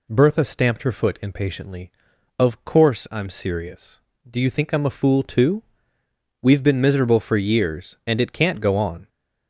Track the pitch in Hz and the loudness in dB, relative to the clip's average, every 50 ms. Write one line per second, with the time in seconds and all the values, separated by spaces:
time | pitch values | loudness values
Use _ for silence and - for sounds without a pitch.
0 | _ _ 113 113 143 151 - - 135 - - - 127 120 113 - - 135 110 - | _ _ 2 4 4 4 4 0 -2 -2 0 0 0 0 0 -2 -4 -6 -2 0
1 | - 104 - - - 101 - - 101 98 - - 90 95 92 90 92 - _ _ | -2 -2 -2 -2 -10 -10 -6 -4 -6 -6 -6 -8 -12 -12 -12 -14 -14 -16 _ _
2 | _ _ _ _ _ _ _ - 127 123 113 _ _ - - 160 160 147 120 - | _ _ _ _ _ _ _ 0 0 0 0 _ _ 0 4 4 4 6 2 -2
3 | - - 110 107 98 98 - - - 95 87 85 85 87 92 _ - - - _ | -10 -10 -8 -8 -8 -8 -10 -8 -6 -6 -6 -6 -8 -10 -14 _ -20 -20 -20 _
4 | _ _ _ _ _ 123 113 123 127 131 - - 147 - - 147 143 135 - - | _ _ _ _ _ -10 -4 -2 -2 -2 -2 -2 -4 -2 -2 -2 -2 -4 -4 0
5 | - 135 135 135 135 - - - 123 160 196 220 _ _ _ _ _ _ _ _ | 0 0 2 0 -2 -2 0 2 2 2 0 -4 _ _ _ _ _ _ _ _
6 | _ _ _ _ _ _ _ _ - 127 143 143 131 147 139 127 127 139 139 139 | _ _ _ _ _ _ _ _ 2 2 2 4 4 0 2 2 2 2 2 2
7 | 127 117 117 110 - - 113 104 98 101 110 113 98 82 80 90 - - - _ | 2 2 2 2 2 0 -2 -2 0 0 0 0 0 -2 -4 -8 -14 -18 -20 _
8 | _ - 113 107 123 - - - 156 180 165 - 107 104 95 101 107 90 82 80 | _ -4 -2 -2 -2 -4 -2 -2 -2 -2 -2 -2 -2 0 0 0 -2 -4 -6 -10
9 | 92 _ _ _ _ _ _ _ _ | -18 _ _ _ _ _ _ _ _